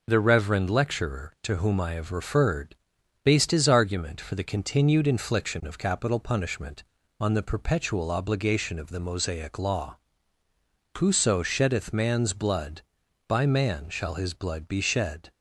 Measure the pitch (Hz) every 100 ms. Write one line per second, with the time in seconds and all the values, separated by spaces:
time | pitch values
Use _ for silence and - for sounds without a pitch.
0 | - 113 107 117 101 101 92 113 143 -
1 | 80 67 73 _ - 92 104 95 85 82
2 | 80 90 - 147 131 76 69 - _ _
3 | _ _ 135 147 - 170 143 120 104 95
4 | 78 85 - 95 92 104 - 139 147 151
5 | 143 120 - 110 - 87 - - 98 90
6 | 113 117 - 117 87 - 73 - - _
7 | _ _ 107 107 - 110 - 165 - 98
8 | 82 87 98 104 107 107 - 82 76 90
9 | 87 90 - 85 78 - 95 92 67 -
10 | _ _ _ _ _ _ _ _ _ -
11 | 185 190 - 92 85 - 135 120 - 107
12 | 113 120 117 101 107 92 73 78 _ _
13 | _ _ _ 113 143 131 135 78 78 -
14 | 101 85 92 85 92 80 82 98 - 131
15 | 90 80 - _